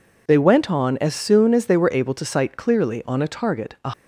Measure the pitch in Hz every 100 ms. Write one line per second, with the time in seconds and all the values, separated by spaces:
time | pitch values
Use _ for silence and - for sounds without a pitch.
0 | _ _ - 147 151 262 302 151 127 131
1 | 156 - - 208 226 240 226 180 175 131
2 | 127 127 156 147 135 - - 233 139 113
3 | - 127 151 - 233 123 107 - 139 -